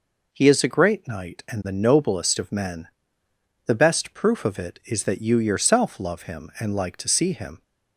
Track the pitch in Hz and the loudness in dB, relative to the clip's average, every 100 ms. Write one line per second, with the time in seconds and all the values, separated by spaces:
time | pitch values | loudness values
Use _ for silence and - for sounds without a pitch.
0 | _ _ _ _ 139 139 135 147 185 214 | _ _ _ _ 6 6 2 2 2 2
1 | - 101 90 - - 110 98 98 110 151 | -6 -10 -10 -14 -10 -8 -6 0 4 4
2 | 147 95 - - 95 101 95 85 82 _ | 4 -2 -2 -4 -4 -6 -6 -8 -14 _
3 | _ _ _ _ _ _ - 113 156 160 | _ _ _ _ _ _ -4 2 4 2
4 | - - 202 233 113 92 90 - - 107 | -8 -2 -2 0 -4 -4 -10 -12 -8 -4
5 | - 95 110 120 107 95 - 233 233 - | -4 -4 0 0 2 0 2 2 2 -4
6 | 90 85 - 80 82 - 107 101 90 - | -8 -8 -12 -14 -14 -8 -4 -2 -4 -6
7 | - - 180 147 71 85 _ _ _ | -2 0 -2 -4 -10 -14 _ _ _